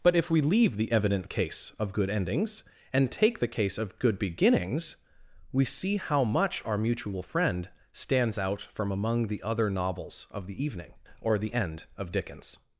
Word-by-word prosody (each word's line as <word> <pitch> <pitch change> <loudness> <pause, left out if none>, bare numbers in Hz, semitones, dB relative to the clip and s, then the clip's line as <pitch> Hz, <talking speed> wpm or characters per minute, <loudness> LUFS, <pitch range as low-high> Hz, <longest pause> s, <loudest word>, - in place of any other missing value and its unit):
But 175 0 +6
if 170 0 +2
we 160 -1 +5
leave 170 - +3
the 110 +2 -1
evident 100 -4 +1
case - - +1
of 105 -2 -5
good 100 -2 0
endings 115 - 0 0.3
and 130 -1 +3
take 220 +2 +3
the - - +1
case 105 -5 +1
of 110 0 -6
good 115 -6 +2
beginnings, 100 - +1 0.5
we 135 +1 +3
see 195 +10 +6
how 145 -8 +1
much 180 - 0
Our 105 -2 -1
Mutual 105 -4 -2
Friend 90 0 -1 0.2
stands 120 -5 +1
out 95 +1 -2
from 100 -2 -5
among 115 +4 -1
the 105 -2 -6
other 110 +1 0
novels 95 -2 -2
of 100 -3 -8
the 100 +7 -6
evening 140 -12 -6 0.3
or 110 -2 +2
the 110 +2 -5
end 85 -9 -3
of 90 -3 -8
Dickens. - - -3
110 Hz, 185 wpm, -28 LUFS, 100-135 Hz, 0.5 s, But